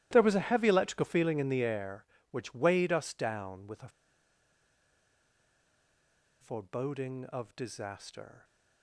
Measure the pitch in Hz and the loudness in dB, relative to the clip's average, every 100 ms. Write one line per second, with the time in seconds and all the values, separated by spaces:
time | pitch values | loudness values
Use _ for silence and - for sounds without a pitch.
0 | _ 240 214 196 - 233 220 185 196 - | _ 6 6 2 2 2 6 4 2 -2
1 | 165 175 165 151 135 131 120 107 98 98 | 0 2 2 2 0 2 2 0 -4 -10
2 | _ _ _ 123 - 120 160 180 175 165 | _ _ _ -8 -8 2 4 4 2 0
3 | - - 120 110 95 95 101 107 123 _ | -2 -4 -4 -4 -8 -10 -12 -12 -14 _
4 | _ _ _ _ _ _ _ _ _ _ | _ _ _ _ _ _ _ _ _ _
5 | _ _ _ _ _ _ _ _ _ _ | _ _ _ _ _ _ _ _ _ _
6 | _ _ _ _ - 113 98 123 139 135 | _ _ _ _ -10 -10 -8 -6 -4 -6
7 | 131 131 127 131 110 - 117 - 101 98 | -8 -8 -8 -10 -10 -10 -10 -8 -10 -10
8 | - - 107 - _ _ _ _ | -14 -16 -16 -20 _ _ _ _